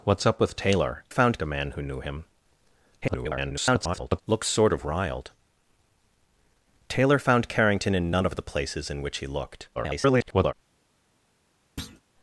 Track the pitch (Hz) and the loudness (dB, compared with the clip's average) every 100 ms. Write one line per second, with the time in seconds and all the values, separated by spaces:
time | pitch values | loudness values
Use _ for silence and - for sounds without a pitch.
0 | - 101 117 - 107 - 98 98 65 - | 2 2 2 2 0 2 2 2 2 -4
1 | _ - 123 113 76 71 71 - 71 67 | _ 2 2 2 -4 -4 -6 -6 -8 -8
2 | 73 71 - _ _ _ _ _ _ _ | -8 -10 -14 _ _ _ _ _ _ _
3 | - - - 135 139 139 - 123 - 92 | -6 -4 -4 -4 -4 -2 2 2 0 -4
4 | 71 - - 110 - - 107 82 73 82 | -4 -4 0 -2 0 2 2 2 -2 -2
5 | 92 64 - _ _ _ _ _ _ _ | -2 -6 -10 _ _ _ _ _ _ _
6 | _ _ _ _ _ _ _ _ _ - | _ _ _ _ _ _ _ _ _ 2
7 | 135 139 - 120 113 - 107 101 - 95 | 4 4 4 2 2 2 4 4 2 0
8 | 85 92 95 - - - - - 78 71 | 2 0 0 -2 -6 -4 -4 -6 -8 -6
9 | 69 - 69 71 65 - - - 117 73 | -6 -8 -6 -6 -8 -14 -12 -8 -6 0
10 | 139 127 - 95 73 - _ _ _ _ | 2 2 2 2 2 -2 _ _ _ _
11 | _ _ _ _ _ _ _ - - - | _ _ _ _ _ _ _ -14 -14 -18
12 | _ _ | _ _